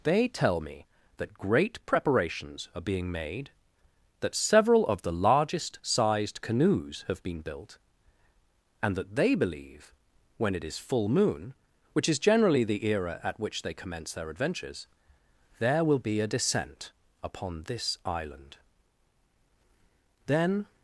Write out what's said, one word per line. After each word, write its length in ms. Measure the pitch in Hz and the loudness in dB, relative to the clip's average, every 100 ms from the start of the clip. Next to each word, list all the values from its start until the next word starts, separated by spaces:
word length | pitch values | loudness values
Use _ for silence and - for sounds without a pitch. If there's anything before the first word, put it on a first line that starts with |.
They 240 | 151 196 240 | 2 2 2
tell 320 | - 127 85 | 2 2 2
me 280 | 76 71 - _ _ - | -4 -14 -20 _ _ -10
that 200 | 87 - | -10 -6
great 480 | 95 117 208 - | 2 2 2 -4
preparations 840 | - 208 - 123 85 - 73 71 - | -2 0 4 2 2 -4 -12 -14 -12
are 80 | 90 | -8
being 300 | 87 92 90 | -4 -2 -2
made, 400 | 85 78 104 139 _ _ _ _ _ _ _ | -6 -6 -8 -10 _ _ _ _ _ _ _
that 140 | 101 | -4
several 520 | - - 214 220 233 208 | -2 4 4 6 4 4
of 160 | 101 | 0
the 80 | 90 | -2
largest 640 | 85 101 135 151 170 - - | 2 4 4 2 -4 -8 -12
sized 600 | - - 110 107 104 - | -4 2 2 2 -2 -6
canoes 640 | - 117 180 135 71 73 - | -2 2 4 4 -2 -10 -8
have 140 | 92 | -6
been 200 | 95 85 | -6 -10
built, 360 | 80 71 107 - _ _ _ _ _ _ _ _ _ _ | -10 -12 -16 -20 _ _ _ _ _ _ _ _ _ _
and 140 | 107 | -2
that 200 | 92 98 | -2 -4
they 200 | 107 214 | 0 2
believe, 580 | 247 101 73 67 71 - _ _ _ _ _ | 2 0 -2 -14 -20 -20 _ _ _ _ _
when 180 | 107 | -2
it 80 | 90 | -2
is 160 | 80 - | -6 -12
full 280 | - 127 104 | -2 0 2
moon, 460 | 151 202 76 104 - _ _ _ | 2 2 0 -12 -18 _ _ _
which 160 | 156 - | -2 0
is 100 | 151 | 2
generally 440 | 202 226 214 139 | 4 6 6 4
the 220 | 107 104 110 | 2 0 0
era 320 | 104 87 - | 0 -2 -4
at 160 | 104 - | -6 -6
which 220 | 107 - | -6 -6
they 140 | 95 | -8
commence 380 | 82 95 82 80 | -10 -10 -10 -10
their 160 | - 80 | -10 -10
adventures, 580 | 78 143 180 69 71 - _ _ _ _ _ _ _ | -4 -4 -4 -10 -14 -18 _ _ _ _ _ _ _
there 240 | 117 151 | 0 2
will 160 | 160 139 | 2 2
be 240 | 113 107 | 2 -2
a 60 | 107 | 0
descent 680 | 123 - 117 67 - - _ _ _ | -2 0 -2 -4 -14 -20 _ _ _
upon 420 | 90 - 95 82 | -12 -10 -10 -8
this 340 | - 120 - - 92 | -8 -6 -6 -6 -4
island." 500 | 85 78 67 67 - _ _ _ _ _ _ _ _ _ _ _ _ _ _ _ _ - | -6 -6 -14 -20 -20 _ _ _ _ _ _ _ _ _ _ _ _ _ _ _ _ 0
"Then 380 | 151 175 196 208 _ | 2 2 0 -4 _